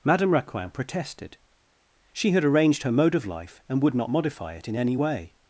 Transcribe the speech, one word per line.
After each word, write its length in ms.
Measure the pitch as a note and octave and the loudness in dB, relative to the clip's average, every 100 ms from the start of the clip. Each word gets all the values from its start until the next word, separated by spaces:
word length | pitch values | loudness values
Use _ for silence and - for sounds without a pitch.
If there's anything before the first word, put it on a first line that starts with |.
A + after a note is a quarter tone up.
Madame 280 | C#3+ F3+ F#3+ | 2 2 4
Raquin 400 | D#3 - G#2 F2+ | 2 0 -10 -10
protested: 680 | - C3 F#3 - - E2+ - _ _ _ _ _ _ _ | -10 -8 -8 -10 -14 -18 -20 _ _ _ _ _ _ _
she 200 | - G#3+ | -2 2
had 120 | F#3 | 4
arranged 400 | D3 D3 D#3 D3 | 4 6 4 2
her 80 | C3 | 0
mode 240 | A#2+ E3 | 2 2
of 100 | E3 | 2
life, 360 | G#2 E2 E2+ - - | -4 -10 -12 -20 -6
and 120 | C3 | 0
would 140 | C#3+ | 2
not 160 | B2 A#2 | 0 -2
modify 460 | C#3+ D3+ - E2 | -2 -2 -6 -12
it 160 | E2 - | -10 -8
in 60 | A2+ | -4
any 200 | B2 | -2
way. 400 | B2+ D3+ B2 E2+ _ | 0 -2 -4 -10 _